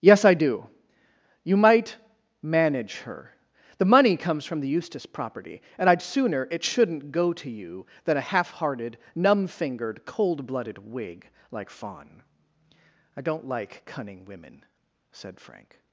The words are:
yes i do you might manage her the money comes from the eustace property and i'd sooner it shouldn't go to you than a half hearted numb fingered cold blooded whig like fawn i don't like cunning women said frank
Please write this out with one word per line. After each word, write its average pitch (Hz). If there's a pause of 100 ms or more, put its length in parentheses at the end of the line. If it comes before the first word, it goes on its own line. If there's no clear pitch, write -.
yes 202
i 190
do 147 (720)
you 180
might 226 (440)
manage 151
her - (420)
the 185
money 226
comes 156
from 160
the 139
eustace 156
property 95 (160)
and 185
i'd 175
sooner 180
it 170
shouldn't 160
go 170
to 123
you 92 (200)
than 151
a 135
half 180
hearted 120 (180)
numb 190
fingered 120
cold 170
blooded 117
whig 104 (200)
like 104
fawn 80 (920)
i 143
don't 156
like 117
cunning 101
women 85 (480)
said 92
frank 52 (120)